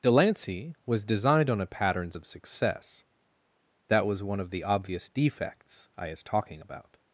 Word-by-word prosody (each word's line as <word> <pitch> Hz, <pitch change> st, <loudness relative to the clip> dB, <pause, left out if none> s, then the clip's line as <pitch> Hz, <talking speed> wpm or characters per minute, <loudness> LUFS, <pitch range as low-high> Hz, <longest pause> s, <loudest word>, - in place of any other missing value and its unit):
Delancey 140 Hz, -, +4 dB
was 115 Hz, -4 st, 0 dB
designed 135 Hz, +9 st, +5 dB
on 115 Hz, -6 st, +1 dB
a 95 Hz, -, -3 dB
patterns 90 Hz, 0 st, -1 dB
of 80 Hz, -, -12 dB
success. -, -, -4 dB, 0.9 s
That 110 Hz, -2 st, +5 dB
was 100 Hz, -1 st, -2 dB
one 100 Hz, 0 st, -3 dB
of 90 Hz, -2 st, -5 dB
the 90 Hz, -2 st, -5 dB
obvious 95 Hz, -3 st, -1 dB
defects 140 Hz, -, -3 dB
I 85 Hz, -, -7 dB
is 80 Hz, -, -10 dB
talking 100 Hz, -7 st, -3 dB
about. -, -, -16 dB
100 Hz, 160 wpm, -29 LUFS, 90-120 Hz, 0.9 s, designed